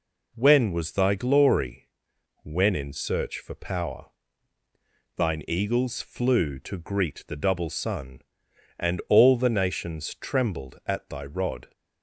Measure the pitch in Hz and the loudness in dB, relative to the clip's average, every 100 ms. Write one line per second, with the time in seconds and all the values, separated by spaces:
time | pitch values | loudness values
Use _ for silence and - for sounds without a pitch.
0 | _ _ _ 113 131 147 110 85 80 - | _ _ _ 2 6 6 4 0 -2 0
1 | 95 101 123 143 139 90 65 58 _ _ | 0 0 2 4 4 4 0 -8 _ _
2 | _ _ _ _ 78 80 101 82 71 73 | _ _ _ _ -6 2 2 2 -4 -8
3 | - 90 67 - - 73 - 92 82 65 | -4 -2 -2 -8 -12 -12 -6 -4 -4 -6
4 | - _ _ _ _ _ _ _ _ _ | -16 _ _ _ _ _ _ _ _ _
5 | _ - 82 80 - 85 101 120 127 - | _ -2 -2 -2 -2 -2 0 0 -2 -6
6 | - - 123 120 76 67 - 92 - 98 | -12 -4 2 2 2 -4 -8 -8 -4 -2
7 | 87 - - 73 95 87 82 - 113 92 | -2 -4 -10 -4 -2 -2 -4 -6 -6 -6
8 | 65 65 _ _ _ _ _ - 87 90 | -8 -16 _ _ _ _ _ -6 -2 -2
9 | - 104 127 123 123 107 95 - 87 80 | 4 8 8 6 2 2 0 -2 -6 -6
10 | - - - 131 120 78 67 - - 98 | -8 -12 -4 0 0 -2 -8 -10 -6 -6
11 | _ 71 71 82 92 62 - _ _ _ | _ -8 -6 -2 -2 -4 -12 _ _ _